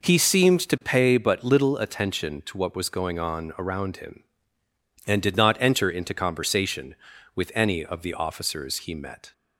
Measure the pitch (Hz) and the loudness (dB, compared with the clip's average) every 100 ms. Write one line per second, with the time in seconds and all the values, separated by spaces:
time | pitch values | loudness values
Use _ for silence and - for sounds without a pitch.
0 | - 175 - 190 180 180 - 151 - 127 | 4 4 4 6 6 4 2 -2 2 4
1 | 127 123 110 92 123 139 135 139 107 - | 4 4 2 0 4 4 4 0 -6 -2
2 | 101 - 78 73 - 98 90 92 90 - | -4 -2 -6 -8 -12 -6 -4 -4 -6 -4
3 | 90 85 82 80 80 80 92 92 98 92 | -4 -2 -4 -4 -8 -6 -6 -4 -6 -8
4 | - - _ _ _ _ _ _ _ _ | -14 -18 _ _ _ _ _ _ _ _
5 | - 104 101 95 110 110 127 131 95 87 | -2 0 2 4 4 4 2 2 0 -2
6 | 87 98 92 80 82 101 95 - - - | -6 -4 -4 -2 -2 0 -2 -6 -12 -20
7 | - - _ - 90 113 107 87 73 85 | -20 -20 _ -6 -4 0 2 0 -4 -8
8 | 87 - 80 - - 78 67 - - 80 | -8 -4 -6 -4 -8 -6 -8 -8 -8 -8
9 | 69 - - _ _ | -10 -12 -20 _ _